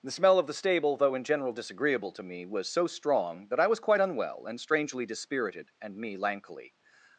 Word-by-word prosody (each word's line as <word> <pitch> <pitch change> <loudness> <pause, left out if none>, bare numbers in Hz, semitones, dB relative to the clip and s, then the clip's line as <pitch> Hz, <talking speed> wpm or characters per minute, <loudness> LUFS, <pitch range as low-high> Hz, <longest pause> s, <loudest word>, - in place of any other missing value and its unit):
The 135 - -9
smell 185 +5 +6
of - - +1
the 150 - -6
stable, 155 -6 +2
though 140 -1 +4
in 130 -1 -4
general 135 -2 0
disagreeable 120 -1 -2
to - - -12
me, 90 -1 -11
was 95 +4 -5
so 170 0 +1
strong, 100 - -1
that 125 - -2
I - - +7
was 230 - +2
quite 210 -3 +4
unwell, 190 -2 -1
and 115 +2 -8
strangely 150 -4 -1
dispirited 110 - -5
and 105 -2 -12
me 110 -3 -8
lancholy. 100 0 -6
130 Hz, 210 wpm, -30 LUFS, 105-165 Hz, -, I